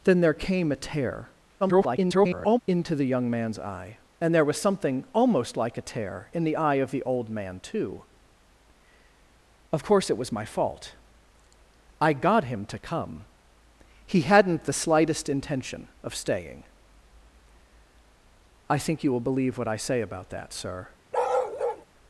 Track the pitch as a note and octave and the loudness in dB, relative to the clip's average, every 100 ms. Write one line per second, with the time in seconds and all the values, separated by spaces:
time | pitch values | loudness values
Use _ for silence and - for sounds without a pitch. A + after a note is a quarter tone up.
0 | - F3+ E3+ D3 - F#3 E3 C#3 - D#3 | 6 6 4 2 -2 0 0 -2 -4 -2
1 | A#2 G#2 B2 _ _ _ F#3+ F#3 F#3+ B2 | -2 -4 -12 _ _ _ 4 4 4 2
2 | F#3 F3+ G3 F3+ G#3 A#3+ - F3 E3 D3 | 2 4 4 4 2 2 2 0 0 0
3 | C3 B2+ A#2+ A#2 A2+ G#2+ G2+ F#2 F#2 A2+ | 2 2 0 -2 -2 -4 -8 -10 -12 -18
4 | _ _ E3 E3 D3 D3 G3+ G3 D3+ C3 | _ _ 2 4 4 2 0 0 -2 -2
5 | - A3 B3+ D#3+ A#2 - A#2 - - B2 | -2 2 4 4 0 -4 -4 -4 -8 -6
6 | G2 G2 - E3+ D#3+ D3 D#3 C#3 C3 C3+ | -6 -8 -8 -2 -2 0 2 2 0 -2
7 | B2 B2+ A2 A2 F#2+ F#2 - G#3+ A#2+ E2+ | -2 -2 -2 -6 -8 -10 -8 -4 -4 -8
8 | - _ _ _ _ _ _ _ _ _ | -16 _ _ _ _ _ _ _ _ _
9 | _ _ _ _ _ _ _ D#3 - G3+ | _ _ _ _ _ _ _ -6 4 2
10 | - A2+ B2 G#2+ A2 - D3+ - - - | 4 -2 -2 -6 -4 -2 -2 -4 -18 -20
11 | _ _ _ _ _ _ - _ _ _ | _ _ _ _ _ _ -20 _ _ _
12 | D#3 C#3 E3 A3+ C3 A2+ G2+ G#2+ - E3 | 0 2 2 2 0 -8 -8 -12 -6 -6
13 | G2 D#2 - _ _ _ _ _ - - | -6 -12 -16 _ _ _ _ _ -20 -20
14 | - F#3 C#3 G3+ F#3+ D#3+ - - - D#3 | 0 0 6 6 6 0 -2 -2 2 4
15 | D#3+ D3 - C#3 - C3+ - - - - | 4 0 -2 -4 -2 -6 -6 -12 -16 -14
16 | A#2 - - G#2 D#2+ C2 - - _ - | -12 -8 -4 -4 -4 -16 -20 -20 _ -20
17 | _ - - _ - - _ - _ _ | _ -20 -20 _ -20 -20 _ -20 _ _
18 | _ _ _ _ _ _ - C#3+ - D#3 | _ _ _ _ _ _ -4 -4 -2 -2
19 | D3 B2 B2 C3+ C3 A#2 A2+ G#2+ - B2+ | 0 0 0 0 -2 -2 -6 -4 -2 -2
20 | G2 F#2+ F#2 F#2 - - G2+ F2+ F#2 - | -2 -8 -12 -14 -12 -10 -10 -10 -14 -20
21 | _ - B4+ B4 - C#5+ A#4 - - _ | _ -4 0 -2 -2 -4 -6 -6 -16 _